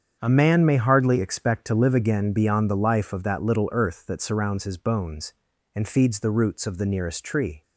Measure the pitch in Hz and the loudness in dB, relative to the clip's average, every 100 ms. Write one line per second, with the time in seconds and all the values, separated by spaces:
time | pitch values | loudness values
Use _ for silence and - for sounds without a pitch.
0 | _ _ 120 135 151 170 160 139 113 135 | _ _ 2 4 6 4 4 2 4 4
1 | 127 123 95 - 123 113 - 113 131 127 | 4 2 0 -4 -2 -2 0 2 4 2
2 | 110 104 101 101 107 104 107 98 107 110 | 0 0 0 0 2 2 0 0 0 0
3 | 101 95 101 92 107 113 104 117 101 - | -2 -6 -4 -2 0 0 0 -2 -2 -4
4 | - 85 - 107 104 98 101 90 113 113 | -10 -8 -4 -2 -2 -4 -6 -6 -4 -4
5 | 87 78 - _ _ _ _ 104 107 135 | -4 -10 -14 _ _ _ _ -8 -2 0
6 | 127 107 110 107 110 - - 87 101 95 | 0 0 -2 0 -2 -2 -10 -4 -4 -2
7 | 87 - - 156 104 76 _ | -4 -8 -6 -4 -4 -8 _